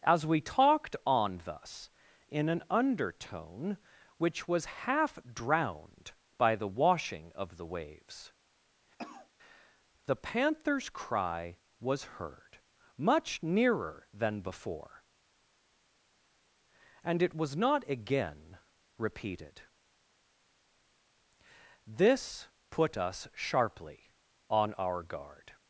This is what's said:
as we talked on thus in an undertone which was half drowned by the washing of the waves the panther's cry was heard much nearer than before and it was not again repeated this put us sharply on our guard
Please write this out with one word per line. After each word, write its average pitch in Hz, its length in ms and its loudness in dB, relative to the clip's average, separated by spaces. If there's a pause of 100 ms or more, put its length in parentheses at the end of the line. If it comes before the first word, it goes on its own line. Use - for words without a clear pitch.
as 160 220 4
we 156 160 4
talked 294 540 4 (100)
on 104 340 4
thus - 500 -12 (380)
in 151 220 -2
an 165 200 -2
undertone 151 1080 -2 (400)
which - 300 -2
was 175 340 -2
half 285 380 0 (120)
drowned 113 840 -2 (240)
by 113 180 6
the 104 120 -6
washing 104 680 0
of 87 240 -8
the 87 80 -8
waves 80 680 -10 (1700)
the 135 120 2
panther's 285 720 0
cry 87 720 -2 (220)
was 131 240 -2 (180)
heard - 380 -12 (360)
much 247 460 0
nearer 170 720 0
than 107 260 0
before 90 640 -10 (2000)
and 170 200 2
it 175 100 0
was 151 220 -2
not 262 340 2
again 98 680 -2 (400)
repeated 92 640 -6 (2250)
this 180 680 2 (200)
put 160 260 2
us 92 380 -4
sharply - 800 -2 (360)
on 107 260 4
our 90 280 -2
guard 73 520 -12 (160)